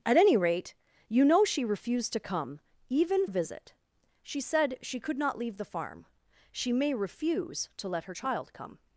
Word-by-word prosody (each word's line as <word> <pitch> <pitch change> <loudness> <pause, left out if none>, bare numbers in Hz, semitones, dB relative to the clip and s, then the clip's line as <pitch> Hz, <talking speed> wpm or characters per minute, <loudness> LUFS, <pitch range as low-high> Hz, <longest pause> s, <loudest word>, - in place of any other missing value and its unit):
"At 235 - +5
any 385 +2 +9
rate, 175 -2 +1 0.3
you 245 +5 +5
know 340 +9 +8
she 300 -9 0
refused 235 +2 -2
to 225 - 0
come, 165 -8 -5 0.3
even 350 +8 +2
a - - -6
visit. 175 -4 -5 0.5
She 285 - -5
said 285 -2 +1
she 250 -2 -6
could 310 +2 -4
not 285 -2 0
leave 235 -3 -5
the 210 - -6
farm. - - -9 0.5
She 245 -2 -2
may 280 +3 +2
refuse 325 - -3
to 195 - -6
let 170 -2 -4
her 185 - -11
child 260 +8 -4
come." - - -14
250 Hz, 185 wpm, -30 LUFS, 200-310 Hz, 0.5 s, any